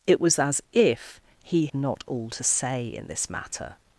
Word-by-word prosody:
It 185 Hz, -, +6 dB
was 170 Hz, -3 st, +5 dB
as 145 Hz, 0 st, +2 dB
if 235 Hz, 0 st, +3 dB, 0.2 s
he 165 Hz, -4 st, +1 dB
not 135 Hz, -1 st, -3 dB
all 115 Hz, -3 st, -6 dB
to 130 Hz, -, -9 dB
say 125 Hz, -3 st, +1 dB
in -, -, -12 dB
this -, -, -3 dB
matter. -, -, -9 dB
140 Hz, 180 wpm, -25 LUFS, 125-155 Hz, 0.2 s, It